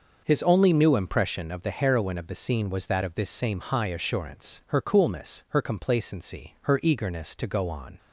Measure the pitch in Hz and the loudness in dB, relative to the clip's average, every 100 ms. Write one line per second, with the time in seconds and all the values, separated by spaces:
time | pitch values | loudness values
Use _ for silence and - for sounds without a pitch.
0 | _ _ - 147 170 180 190 156 156 120 | _ _ 0 2 4 6 6 6 6 4
1 | 92 - 95 - 82 90 101 - 139 123 | 2 0 0 -2 -6 -4 -6 0 2 2
2 | 95 87 82 90 - 117 104 95 - 95 | 0 -4 -6 -6 -2 0 0 -2 0 -2
3 | 95 95 104 - 120 95 - 127 104 85 | 0 -2 -2 -2 -2 -4 -2 -2 -2 -2
4 | - 104 73 69 - - _ 143 - 202 | -2 -2 -4 -10 -10 -10 _ -2 4 4
5 | 156 87 - - _ 147 - 104 - 120 | 4 0 -6 -8 _ -2 -2 -6 0 0
6 | - 92 - 71 - _ - 139 165 143 | -2 -6 -8 -10 -14 _ 0 2 2 0
7 | 98 85 78 - 104 101 90 76 65 - | -2 -4 -6 -6 -4 -2 -2 -6 -10 -18
8 | _ | _